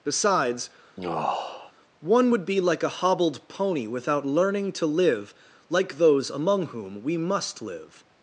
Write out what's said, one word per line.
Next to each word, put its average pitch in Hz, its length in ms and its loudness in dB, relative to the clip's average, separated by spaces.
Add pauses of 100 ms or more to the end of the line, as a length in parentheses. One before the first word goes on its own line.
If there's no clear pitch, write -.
Besides, 143 640 0 (1300)
one 240 320 4
would 220 140 2
be 190 160 0
like 175 220 2
a 156 60 0
hobbled 170 600 0
pony 180 380 -2
without 135 400 -2
learning 190 480 0
to - 120 -2
live 151 480 0 (360)
like 170 280 0
those 147 320 6
among 180 380 0
whom 104 340 -10
we 156 140 -2
must 170 460 -4
live." 82 420 -12 (180)